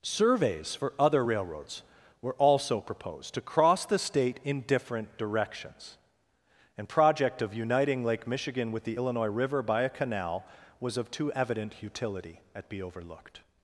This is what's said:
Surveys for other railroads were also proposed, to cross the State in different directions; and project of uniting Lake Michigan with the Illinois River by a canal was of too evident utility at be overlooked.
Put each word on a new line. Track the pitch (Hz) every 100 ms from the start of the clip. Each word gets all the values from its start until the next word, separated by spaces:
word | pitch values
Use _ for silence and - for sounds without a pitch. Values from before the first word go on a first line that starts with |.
Surveys | - - 220 254 131 80 78
for | - 139 -
other | 151 143
railroads | 117 107 90 76 71 - - - - _
were | 123
also | - 143 139 - 113
proposed, | - 107 95 76 -
to | -
cross | - - 160 185
the | - 196
State | - 143 123 120
in | 143 143
different | 113 131 - 117 107 -
directions; | 110 107 104 - - - - - _ _ _ _ _ _ _ -
and | 104
project | - 156 151 131 -
of | 110
uniting | 110 113 123 139 131
Lake | 117 113 -
Michigan | 123 - 127 113
with | 110
the | -
Illinois | 113 127 120 110
River | 107 131 143
by | 113 110
a | 131
canal | - 131 104 87 90 - - - _
was | 123 120
of | 113
too | - 147
evident | 131 123 110 104 -
utility | 104 - 113 98 87 82 _
at | 101 -
be | 101
overlooked. | 92 90 85 82 - - _ _